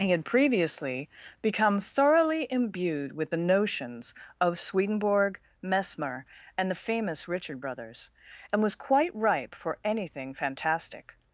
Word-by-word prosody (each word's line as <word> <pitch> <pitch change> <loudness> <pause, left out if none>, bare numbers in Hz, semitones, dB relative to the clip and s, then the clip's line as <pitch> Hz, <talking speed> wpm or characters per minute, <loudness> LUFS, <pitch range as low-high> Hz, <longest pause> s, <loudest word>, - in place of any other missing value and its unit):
He 195 - +2
had 170 -3 +2
previously 165 - +2 0.3
become 210 -1 +3
thoroughly 305 +7 +4
imbued 180 - -2
with 155 0 -4
the 170 +1 -2
notions 180 - +1 0.3
of 175 -1 +2
Swedenborg, 200 +1 +1 0.2
Mesmer, 175 -8 0 0.3
and 185 0 +1
the 185 - -7
famous 220 -9 -1
Richard 175 -7 -5
Brothers, 125 -3 -8 0.4
and 205 +1 +2
was 215 -2 +2
quite 285 +5 +2
ripe 215 -1 +1
for 160 - -6
anything 170 -11 -4
fantastic. 150 +4 -2
185 Hz, 125 wpm, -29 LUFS, 155-215 Hz, 0.4 s, thoroughly